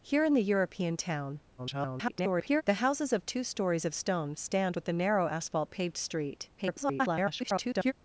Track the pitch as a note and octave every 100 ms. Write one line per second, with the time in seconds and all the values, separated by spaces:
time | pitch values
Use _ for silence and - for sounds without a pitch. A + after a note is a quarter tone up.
0 | - C#4+ D#4 C#4 G3 G3 F#3 - F3 E3
1 | F#3 D3+ C#3 D3 _ - B2+ C#3 C#3 C3
2 | A#3 - F#3 F3+ - D4 B3+ G3 B3+ C#4+
3 | D4 G#3 - B3 B3+ - F#3+ E3+ E3 -
4 | - F3+ D3 D3+ - F#3+ F#3+ F3 - E3+
5 | F#3 G#3 E3 D#3+ - E3 D3 - F3+ -
6 | - E3 D3 - - - F#3 - C#4 -
7 | C4 E3 G3 - B3 F#3+ A#3+ A3+ B3+ C4+